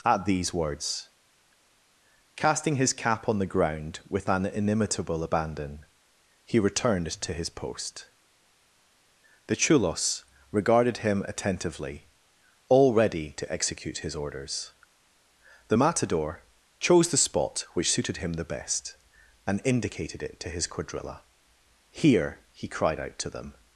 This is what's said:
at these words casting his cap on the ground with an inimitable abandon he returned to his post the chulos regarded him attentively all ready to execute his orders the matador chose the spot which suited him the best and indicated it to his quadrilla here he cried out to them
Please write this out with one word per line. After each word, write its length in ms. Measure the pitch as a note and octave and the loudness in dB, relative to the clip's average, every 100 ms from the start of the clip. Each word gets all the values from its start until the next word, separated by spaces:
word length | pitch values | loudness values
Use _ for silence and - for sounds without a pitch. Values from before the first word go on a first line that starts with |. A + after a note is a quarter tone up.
at 220 | A#2+ A2 | 4 2
these 260 | F#2+ F#2 F2 | 2 0 0
words 580 | F2 D#2 D2 - - - _ _ _ _ _ _ _ _ _ _ _ _ | -2 -2 -4 -6 -8 -10 _ _ _ _ _ _ _ _ _ _ _ _
casting 400 | - D#3 D3 E3 | 0 0 2 0
his 160 | C3+ C3 | 2 0
cap 380 | - A#2 A2 - | 2 0 0 0
on 80 | G#2 | 0
the 140 | F#2 | 0
ground 480 | F#2+ E2 D#2 D#2 - - | 2 2 0 -8 -12 -6
with 180 | F#2+ G2+ | -4 0
an 200 | F#2+ G2 | 0 0
inimitable 760 | G#2+ G#2 G#2+ G#2 - E2+ E2 | 0 0 2 0 -2 -2 -4
abandon 640 | D#2+ E2 D#2+ D2 D2 D2 - _ _ _ _ _ - | 0 -2 -2 -6 -8 -10 -18 _ _ _ _ _ 0
he 120 | A#2 | 2
returned 500 | G2 - B2+ F#2+ E2 | 2 2 0 0 -2
to 260 | - - | -6 -8
his 180 | E2+ E2 | -6 -8
post 580 | - B1+ - - - - _ _ _ _ _ _ _ _ _ _ _ _ _ - | -8 -10 -10 -12 -14 -20 _ _ _ _ _ _ _ _ _ _ _ _ _ -4
the 80 | A2 | -2
chulos 680 | - D3+ F2+ D#2 - - - _ _ | 4 4 4 0 -4 -4 -10 _ _
regarded 460 | G#2+ G2 A#2 B2 G#2+ | 0 4 6 4 0
him 260 | A2 G2 - | 0 0 -2
attentively 840 | - G2+ F2+ F2+ D2+ C#2 C#2+ - _ _ _ _ _ _ | -4 -2 -2 -4 -6 -10 -10 -18 _ _ _ _ _ _
all 260 | C3 C3+ | 8 8
ready 380 | A2 G#2 E2+ D2+ | 6 4 0 -6
to 200 | - - | -8 -6
execute 460 | F2 - E2 D2+ - | -4 -4 -4 -8 -8
his 160 | E2 | -8
orders 580 | D2+ D2 C#2 C#2 - - _ _ _ _ _ _ _ - - _ | -6 -8 -8 -10 -10 -10 _ _ _ _ _ _ _ -20 -20 _
the 120 | G#2+ | 2
matador 680 | D3+ E3+ G#2 F2 D2+ - _ _ _ _ | 4 2 -2 -2 -2 -8 _ _ _ _
chose 300 | - F3 E3+ | 6 6 6
the 80 | C#3 | 2
spot 480 | - E2 C2+ - - | 2 0 -2 -4 -4
which 180 | - E2 | -2 0
suited 280 | - - F#2+ | 0 -2 -4
him 160 | F2 | -4
the 160 | E2 E2 | -4 -6
best 460 | D2 - - - - _ _ - _ - | -8 -6 -6 -6 -16 _ _ -20 _ -4
and 160 | G2 | -2
indicated 580 | C3+ B2 G#2 - D#2+ - | 0 0 -2 -6 -10 -8
it 160 | D2+ - | -12 -10
to 100 | - | -8
his 160 | F2 - | -6 -6
quadrilla 560 | - D#2+ - C#2 - _ _ _ _ _ _ _ | -6 -8 -8 -10 -14 _ _ _ _ _ _ _
here 560 | - E3 G#2 D2 - _ | 2 4 4 2 -6 _
he 180 | - - | -14 -10
cried 320 | - F2 C#2 | -2 0 0
out 160 | C2 - | -8 -8
to 140 | E2+ | -10
them 260 | A#1+ C#2 - _ | -8 -14 -18 _